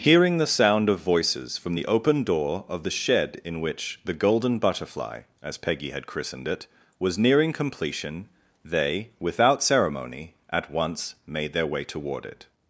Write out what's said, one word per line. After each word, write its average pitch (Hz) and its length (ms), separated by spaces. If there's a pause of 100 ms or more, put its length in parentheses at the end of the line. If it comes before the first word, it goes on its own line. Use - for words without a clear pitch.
Hearing 170 380
the 151 80
sound 107 420
of 95 100
voices 80 600
from 87 160
the 82 140
open 127 360
door 82 460
of 87 160
the 90 80
shed 90 560
in 82 160
which - 420
The 87 80
Golden 113 460
Butterfly, 64 640 (200)
as 71 140
Peggy 73 320
had 67 180
christened 69 400
it, 90 200 (340)
was 90 160
nearing 139 380
completion, 82 760 (340)
they, 80 460 (100)
without 113 440
ceremony, 73 720 (160)
at 85 200
once 80 440 (120)
made 76 280
their 82 120
way 73 160
toward 71 440
it. - 180 (260)